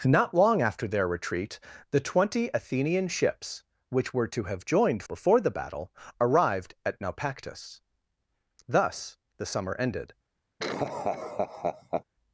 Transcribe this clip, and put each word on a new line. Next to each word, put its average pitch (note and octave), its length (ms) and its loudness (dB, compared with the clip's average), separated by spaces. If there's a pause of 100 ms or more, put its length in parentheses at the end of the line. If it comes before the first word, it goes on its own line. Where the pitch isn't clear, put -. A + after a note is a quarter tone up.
Not D#3 300 4
long G3 280 6
after A2+ 260 0
their G2 200 2
retreat, F2 520 -4 (320)
the C#3+ 80 2
twenty G#3 540 0
Athenian D3+ 540 0
ships, - 560 -2 (260)
which B2+ 240 -2
were A#2+ 160 0
to A2+ 140 -4
have F#2+ 220 -6
joined F3 380 2
Before F#3 380 4
the D#3+ 80 2
battle, D2 420 -6 (300)
arrived A#2+ 540 2 (100)
at G2+ 140 -2
Naupactus. - 840 -8 (840)
Thus B2 500 0 (200)
the G2+ 80 -4
summer F#2+ 340 -4
ended. A#2 340 -4 (2250)